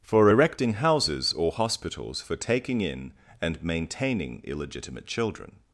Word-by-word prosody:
For 105 +1 +7
erecting 125 0 +5
houses 120 - +3
or 85 - 0
hospitals 110 0 -3
for - - -5
taking 120 0 -1
in 65 -7 -5 0.3
and 80 -1 -3
maintaining 85 - -3
illegitimate 70 0 -9
children. 115 -3 -5
105 Hz, 125 wpm, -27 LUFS, 80-120 Hz, 0.3 s, For